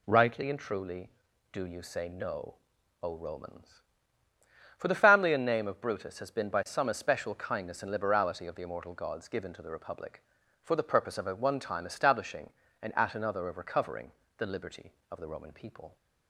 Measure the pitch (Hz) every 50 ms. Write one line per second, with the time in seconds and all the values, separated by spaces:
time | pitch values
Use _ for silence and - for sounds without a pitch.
0 | _ - 104 113 117 120 117 - 139 139 147 139 - - 107 98 95 90 90 90
1 | 92 - _ _ _ _ _ _ _ _ - 101 92 87 87 90 87 - - 90
2 | 87 87 90 90 104 90 82 73 - - - _ _ _ _ _ _ _ _ _
3 | - 87 82 80 82 76 78 67 - - - - - - - - _ _ _ _
4 | _ _ _ _ _ _ _ _ _ _ _ - - - - _ - 175 185 -
5 | - 208 202 202 185 170 151 135 123 123 117 110 107 101 95 - - 120 104 90
6 | - 85 - - 104 92 _ 113 104 101 98 101 95 - - 156 139 120 107 -
7 | - - 135 - - 110 104 - - - 123 104 92 87 87 - - 98 104 98
8 | 98 98 104 104 98 87 82 - 92 85 85 - 90 87 87 87 82 87 87 -
9 | 85 78 78 82 - - - 113 95 90 87 - 78 80 80 80 - - 87 -
10 | - - - - _ _ _ _ _ _ _ _ _ - 165 156 - - - 113
11 | - - - - 95 98 95 104 120 139 139 131 - - 95 85 87 87 - -
12 | - 143 131 113 95 - - 80 - - _ _ _ _ _ _ - 110 - -
13 | 113 104 - 110 107 110 98 95 87 90 85 90 85 - - 151 123 85 64 55
14 | 60 - - _ _ _ _ - 113 98 98 90 87 82 - - - 85 _ _
15 | _ _ - 87 85 78 78 73 73 78 73 - - 110 _ - - 80 - _
16 | _ _ _ _ _